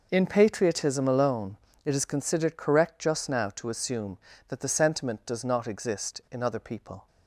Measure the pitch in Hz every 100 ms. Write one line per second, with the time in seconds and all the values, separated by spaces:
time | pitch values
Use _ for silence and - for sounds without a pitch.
0 | _ 185 185 202 214 - 180 165 151 135
1 | 131 131 139 120 98 104 _ _ - 139
2 | - 147 - 170 160 - - 147 170 _
3 | 160 156 - 131 101 - 120 113 - 120
4 | 104 95 - - _ - 135 - 156 156
5 | 135 107 - 117 127 123 113 101 123 101
6 | - - _ 120 120 110 - 110 - 95
7 | _ _